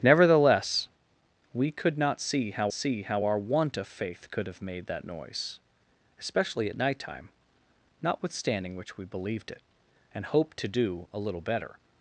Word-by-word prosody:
Nevertheless 150 Hz, +1 st, +8 dB, 0.7 s
we 135 Hz, +5 st, +1 dB
could 155 Hz, 0 st, 0 dB
not 145 Hz, -1 st, +1 dB
see 130 Hz, -7 st, 0 dB
how 105 Hz, 0 st, -1 dB
see 125 Hz, -8 st, -1 dB
how 105 Hz, +1 st, -1 dB
our 105 Hz, 0 st, +3 dB
want 140 Hz, +8 st, +1 dB
of 100 Hz, 0 st, -4 dB
faith 85 Hz, -3 st, -8 dB
could -, -, -3 dB
have 90 Hz, -1 st, -11 dB
made 90 Hz, -2 st, -8 dB
that -, -, -6 dB
noise, -, -, -7 dB, 0.6 s
especially 110 Hz, -2 st, 0 dB
at -, -, -9 dB
night 135 Hz, +2 st, +1 dB
time, -, -, -11 dB, 0.7 s
notwithstanding 90 Hz, -1 st, -2 dB
which 90 Hz, -, -12 dB
we 95 Hz, -, -9 dB
believed 95 Hz, +4 st, -6 dB
it, -, -, -13 dB, 0.5 s
and -, -, -6 dB
hoped 155 Hz, +1 st, +2 dB
to 115 Hz, -, -3 dB
do 95 Hz, -6 st, -1 dB
a 105 Hz, -, -5 dB
little 100 Hz, -4 st, -4 dB
better. 80 Hz, -, -4 dB
105 Hz, 165 wpm, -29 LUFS, 95-140 Hz, 0.7 s, Nevertheless